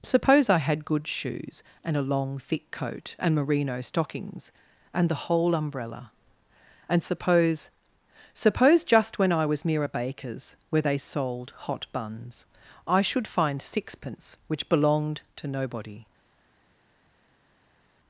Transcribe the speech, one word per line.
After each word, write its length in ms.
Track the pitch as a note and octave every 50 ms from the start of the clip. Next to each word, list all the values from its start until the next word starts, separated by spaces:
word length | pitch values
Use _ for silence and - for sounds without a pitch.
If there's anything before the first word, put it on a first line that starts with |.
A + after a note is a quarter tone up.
| -
"Suppose 460 | - - B3 - - C4+ D4 C4 -
I 80 | F#3
had 280 | D#3+ C3+ D3 D3+ D#3 D3+
good 220 | - D#3 D3+ D3+
shoes 560 | - - - - B2+ - - - - - - _ - _ _ -
and 120 | - D3+
a 60 | D3
long, 380 | C3+ C3+ C#3 C#3 C3+ C3+ C#3 C#3
thick 320 | - - D#3+ D3+ _ _
coat 440 | - - D3 A2+ - - _ - - -
and 160 | - E3+ D#3
merino 460 | D3+ C#3 C#3 D3 C#3+ C#3+ C#3 B2 B2+
stockings 680 | B2 - - F3 D#3 - - B2+ - - - - - - _ _ _ _ _ _ _ _ -
and 160 | F3 F3 D#3+
the 60 | D#3+
whole 400 | - - - E3+ E3+ E3+ F3 E3+
umbrella. 560 | D#3+ D3+ D3 C#3 C3+ A#2 A#2 A#2 A#2 A#2+ A2+ _ _ _ _ _ _ _ _ _ _ _ _ _ _ _ -
And 140 | F3 E3+ -
suppose 680 | - F3 - - - F3 E3+ E3 E3 D#3+ D#3 - - _ _ _ _ _ _ _ _ _ - - - _
suppose 500 | - - A3 G#3 - B3+ C#4 E4+ E4 -
just 360 | - A#3 A3 G#3+ - - -
when 120 | G3 F#3
I 140 | F3 D#3+ D#3
was 200 | D3 D3+ C#3+ -
near 180 | E3 D#3 D3+
a 60 | D3
baker's 680 | C#3 - C3 B2 C3 C3+ - - B2+ A2+ C#3 - - - _ _ _
where 120 | - D#3
they 160 | D3 D3 C#3+
sold 560 | C#3+ - - - D3+ C3+ B2+ B2 B2 B2 - -
hot 320 | - - - C3+ - - _
buns, 540 | - C3 A2+ G#2+ A2 A2+ A#2 A#2+ - - - _ _ _ - - - - _
I 140 | - F3+ F#3+
should 260 | G3+ - - B3+ A3
find 340 | - - - D#3+ D3 C#3 C#3
sixpence 760 | - - - - - - - _ - B2+ - - - - - _ _
which 220 | _ D#3 D3 - _
belonged 520 | D#3+ D3 D3 D3 D3+ D3+ D3+ D3+ D3+ - _ _ _
to 100 | - -
nobody. 600 | C#3+ C3+ C3+ C3+ B2 B2 A2+ G#2 G#2+ G#2 A2+ A2 _ _ _ _ _ _ _ _ _ _ _ _ _ _ _ _ _ _ _ _ _ _ _ _ _ _ _ _ _ _ _ _ _ _ _ _ _ _ _ _